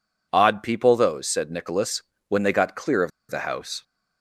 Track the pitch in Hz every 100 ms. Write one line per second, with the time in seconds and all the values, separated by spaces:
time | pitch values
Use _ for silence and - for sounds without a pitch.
0 | _ _ _ 90 107 104 117 117 123 117
1 | 104 73 - - 78 85 - 87 110 -
2 | _ _ _ 101 101 98 92 - - 113
3 | 85 _ _ 71 73 62 - - _ _
4 | _ _